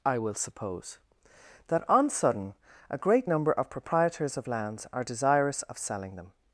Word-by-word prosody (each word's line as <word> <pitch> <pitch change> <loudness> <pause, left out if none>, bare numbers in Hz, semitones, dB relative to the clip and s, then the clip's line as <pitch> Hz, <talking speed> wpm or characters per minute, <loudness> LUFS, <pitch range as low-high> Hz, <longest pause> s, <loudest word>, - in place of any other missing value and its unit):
I 135 -2 +3
will 110 -2 -3
suppose, 100 -3 -7 0.7
that 165 0 +1
on 280 +3 +7
sudden, 100 - 0 0.4
a - - -5
great 225 +2 +3
number 155 -2 +2
of - - -2
proprietors 165 -4 0
of 135 - -7
lands 110 -3 -5
are 125 - -3
desirous 140 +3 +2
of - - -14
selling 95 -3 -6
them. 90 +2 -17
130 Hz, 165 wpm, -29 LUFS, 105-160 Hz, 0.7 s, on